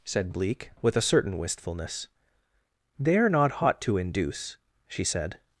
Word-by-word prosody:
said 90 -4 -2
Bleak, 95 +8 -4
with 115 -1 +3
a 115 - +4
certain 100 -4 +3
wistfulness. 85 0 -5 0.9
"They 160 +7 +4
are 230 +1 +6
not 145 -6 +4
hot - - +2
to 105 -5 +1
induce," 90 -2 -4 0.3
she - - -5
said. - - -2
100 Hz, 150 wpm, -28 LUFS, 90-140 Hz, 0.9 s, are